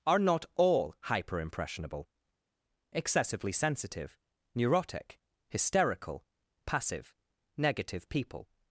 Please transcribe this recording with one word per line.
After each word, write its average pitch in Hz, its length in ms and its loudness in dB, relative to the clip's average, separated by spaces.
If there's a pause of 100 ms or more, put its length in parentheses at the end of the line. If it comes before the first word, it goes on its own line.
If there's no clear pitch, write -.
Are 180 140 6
not 180 260 4 (100)
all 170 460 4
hyper 92 380 -2
impressionable; 80 680 -6 (840)
excessively 113 600 -2
sensitive; 101 640 -4 (380)
neurotic; 120 640 0 (300)
hysterical; 110 760 0 (420)
passive; - 480 -4 (440)
negative 117 500 -2
people? - 400 -4 (220)